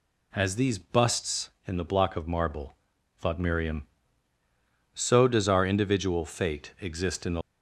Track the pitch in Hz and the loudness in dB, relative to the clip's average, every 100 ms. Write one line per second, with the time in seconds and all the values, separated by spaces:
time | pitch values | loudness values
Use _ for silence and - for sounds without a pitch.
0 | _ _ _ 104 98 101 135 104 - 120 | _ _ _ -2 0 0 -2 -2 0 2
1 | 117 - - - - _ - 90 82 95 | 2 0 -4 -8 -8 _ -6 -4 0 2
2 | 95 - 80 85 82 76 69 _ _ _ | 2 0 -4 -2 -2 -4 -12 _ _ _
3 | _ _ 87 85 87 82 80 78 73 _ | _ _ -4 -2 -2 0 -2 -6 -10 _
4 | _ _ _ _ _ _ _ _ _ - | _ _ _ _ _ _ _ _ _ -8
5 | - 123 127 117 98 92 95 101 98 98 | 4 6 6 4 4 4 4 2 2 0
6 | 92 85 78 - 90 73 - - 98 80 | 0 -2 -4 -4 -4 -4 -10 -12 -10 -4
7 | 92 - - 85 - _ | -4 -4 -4 -4 -6 _